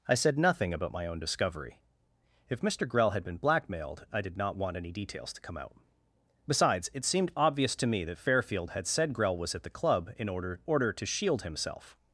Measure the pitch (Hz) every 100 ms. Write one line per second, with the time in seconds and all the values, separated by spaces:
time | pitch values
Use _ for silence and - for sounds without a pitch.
0 | - 127 156 139 180 175 92 82 85 87
1 | 85 85 82 - 95 85 62 - _ _
2 | _ _ _ _ _ 120 208 - 135 117
3 | 110 98 90 87 143 160 - 85 69 73
4 | - 110 101 90 101 95 95 90 85 92
5 | 101 - - - - 80 64 - _ _
6 | _ _ _ _ - 143 160 95 - 139
7 | - 180 180 - 156 143 131 - 123 107
8 | 82 87 - 127 - 98 85 98 92 -
9 | 160 113 101 87 85 90 - - 165 104
10 | 87 - 107 92 90 90 - 151 117 -
11 | 101 - 202 135 87 76 80 - - -
12 | _